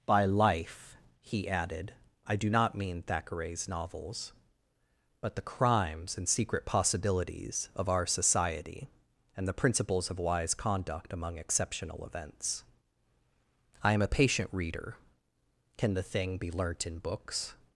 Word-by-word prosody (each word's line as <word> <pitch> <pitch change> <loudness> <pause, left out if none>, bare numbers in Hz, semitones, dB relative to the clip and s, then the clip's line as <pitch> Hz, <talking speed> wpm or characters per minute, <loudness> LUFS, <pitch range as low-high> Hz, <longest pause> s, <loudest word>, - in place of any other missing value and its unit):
By 100 -1 +6
life," 95 -4 +2 0.2
he - - -4
added, - - -3 0.3
"I 105 - +1
do 105 +1 0
not 115 +1 +4
mean 90 -4 -5
Thackeray's 85 0 -4
novels; 85 +1 -7 0.9
but - - -4
the - - -4
crimes 95 -9 +1
and 90 - -6
secret - - +2
possibilities 90 -5 +1
of 95 - -3
our 90 -1 +3
society, 85 - +3 0.5
and 95 -1 -3
the 95 - -1
principles 95 -7 +2
of 95 -1 -7
wise 85 -1 +2
conduct 95 -1 -3
among 85 -2 -6
exceptional 85 - -1
events. - - -4 1.2
I 105 - +6
am 105 - +3
a 100 - +4
patient 135 +3 +4
reader; 90 -4 -5 0.8
can - - +1
the 95 0 -1
thing 95 -1 -2
be 85 -1 -6
learnt 85 0 -2
in 85 -1 -8
books?" - - -4
95 Hz, 135 wpm, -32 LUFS, 85-100 Hz, 1.2 s, By